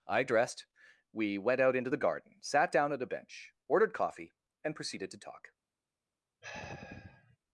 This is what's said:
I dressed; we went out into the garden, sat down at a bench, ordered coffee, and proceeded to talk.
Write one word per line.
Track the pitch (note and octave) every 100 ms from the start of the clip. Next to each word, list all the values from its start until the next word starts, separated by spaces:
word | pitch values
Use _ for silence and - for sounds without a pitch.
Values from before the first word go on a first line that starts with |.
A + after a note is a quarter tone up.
| -
I | G#2
dressed; | C3+ A2+ B2+ - - _ - _ _
we | A2 G#2 G2+
went | G2+ B2+
out | C3
into | B2+ B2
the | C#3
garden, | F#2+ D2 _ _
sat | - C#3+ E3+
down | D#3+ D3
at | C#3
a | A#2
bench, | D2 - - - _ -
ordered | D#3+ G#2+
coffee, | - F2 E2 E2 _ _ _
and | D#3 D#3
proceeded | - G2+ F#2+
to | G#2
talk. | - - - _ _ _ _ _ _ _ _ _ - - - - - - - - _ _ _